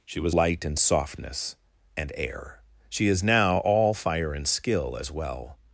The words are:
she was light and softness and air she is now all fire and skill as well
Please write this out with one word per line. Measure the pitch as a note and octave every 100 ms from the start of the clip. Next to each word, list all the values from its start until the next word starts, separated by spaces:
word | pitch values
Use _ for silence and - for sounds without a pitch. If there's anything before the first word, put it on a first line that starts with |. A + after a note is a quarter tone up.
she | - -
was | E2
light | E2+ E2+ E2
and | D2+ D2
softness | - E2 C#2+ D2+ C#2 C#2+ - - _ _ _ -
and | C#2+
air | - C#2 - - - _ _ _
she | - G#2
is | F#2
now | G#2 A2+ G2 F#2
all | G2+ G#2 A2
fire | G#2+ F2 E2 D#2
and | D2 C#2+
skill | - - G2+ C2
as | A#1+ C#2+
well | D2+ D2+ B1+ A#1+ - _